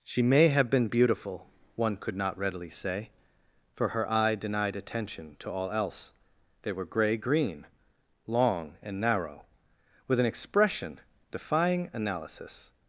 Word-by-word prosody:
She 125 - -1
may 140 +7 +7
have 140 -4 +4
been 125 -3 +3
beautiful; 120 -1 +1 0.3
one 110 -3 0
could 95 - -6
not 95 0 -2
readily 90 -3 -4
say, 95 +5 -5 0.6
for - - 0
her - - -2
eye 110 0 +3
denied 105 -1 -2
attention 100 -6 -7
to - - -8
all 95 0 -4
else. 105 -2 -3 0.5
They 105 - -2
were 95 -1 -6
gray 110 +3 +2
green, 120 - 0 0.6
long 110 -10 +1
and 100 -2 -7
narrow, 90 -10 -1 0.6
with 130 -1 +3
an 125 - +5
expression 205 - +1 0.3
defying 175 +3 0
analysis. 100 -9 -6
110 Hz, 140 wpm, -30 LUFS, 95-120 Hz, 0.6 s, may